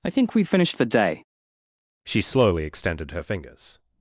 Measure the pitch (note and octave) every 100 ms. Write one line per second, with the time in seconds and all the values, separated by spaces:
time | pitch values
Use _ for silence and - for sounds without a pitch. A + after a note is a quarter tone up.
0 | - C4+ A#3 A3+ F#3 F#3+ F3 - A#2+ A#2
1 | F#2+ D#2 _ _ _ _ _ _ _ _
2 | - A2+ - C3 A2+ E2 D2+ - F#2+ D#2+
3 | D2+ E2 - G2 C2 B1+ - - _ _